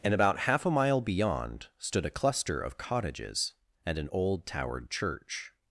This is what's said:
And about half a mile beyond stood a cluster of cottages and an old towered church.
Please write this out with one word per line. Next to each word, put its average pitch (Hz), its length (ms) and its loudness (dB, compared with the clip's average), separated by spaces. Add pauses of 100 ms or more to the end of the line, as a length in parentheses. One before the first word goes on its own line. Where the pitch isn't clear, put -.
And 104 120 4
about 98 240 6
half 135 260 2
a 180 60 4
mile 139 280 4
beyond 90 680 -2 (100)
stood - 300 0
a - 40 -4
cluster - 480 0
of - 200 -6
cottages 71 720 -4 (320)
and 80 140 -2
an 73 120 -4
old 95 360 0
towered 67 460 -6
church. - 640 -6 (180)